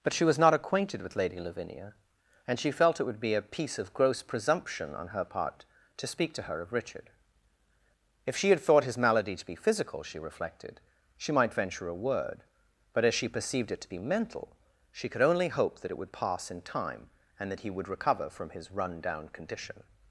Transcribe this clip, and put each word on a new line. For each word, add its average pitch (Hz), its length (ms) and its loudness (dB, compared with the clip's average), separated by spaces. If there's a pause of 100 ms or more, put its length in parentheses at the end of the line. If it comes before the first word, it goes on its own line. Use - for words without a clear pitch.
But 147 100 2
she - 100 2
was 160 160 6
not 160 140 10
acquainted 190 480 -2
with 92 140 -10
Lady 92 240 0
Lavinia, 87 540 -10 (540)
and 123 120 0
she 151 120 0
felt 165 280 4
it 123 60 0
would 110 140 -6
be 110 140 0
a 104 80 2
piece - 360 -6
of 101 160 -6
gross 131 300 2
presumption 113 720 -2
on 85 140 -10
her 95 140 -4
part - 420 -6 (320)
to 131 100 -8
speak - 280 -4
to - 80 -6
her 82 160 -6
of 87 140 -10
Richard. - 380 -6 (1120)
If 131 100 -4
she 196 140 2
had 180 100 8
thought 147 240 8
his 123 140 -4
malady 113 380 4
to - 100 -14
be 87 100 -10
physical, - 480 0
she - 160 -12
reflected, - 600 -10 (380)
she - 140 -4
might 127 220 6
venture 95 340 -2
a 85 80 -4
word, 107 480 -4 (500)
but 113 120 2
as 113 80 4
she - 160 -2
perceived 117 420 -4
it 92 100 -6
to - 80 -18
be 90 100 -8
mental, 180 560 -4 (360)
she - 160 -10
could 117 140 -2
only 170 280 4
hope - 300 0
that 90 120 -8
it 90 60 -6
would 92 140 -10
pass 95 380 -4
in 90 120 -10
time, 73 460 -6 (320)
and 98 120 -6
that 95 100 -8
he 107 80 -8
would 92 180 -6
recover 95 420 -2
from 82 200 -10
his 82 220 -14
run 92 300 -6
down 78 280 -6
condition. - 540 -12 (280)